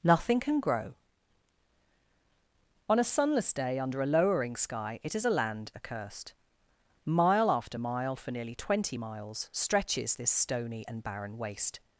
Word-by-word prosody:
Nothing 175 +8 +4
can 290 +3 0
grow. 275 - -2 2.0
On 215 - +5
a 240 - +4
sunless 285 -1 +4
day 130 -1 -3
under 130 0 -4
a 135 - -1
lowering 160 -6 +2
sky 115 -1 -4
it 155 - -6
is 215 +2 -1
a - - +4
land 110 - -2
accursed. 115 -5 -11 0.7
Mile 180 +7 +4
after 115 0 -3
mile 125 +2 -4
for 130 - -11
nearly 120 -1 -8
twenty 200 - -2
miles 110 -2 -7
stretches 200 -2 +1
this 120 -1 +2
stony 115 -4 +4
and 115 -2 -10
barren 105 0 -9
waste. 105 -4 -4
125 Hz, 145 wpm, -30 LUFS, 115-185 Hz, 2.0 s, On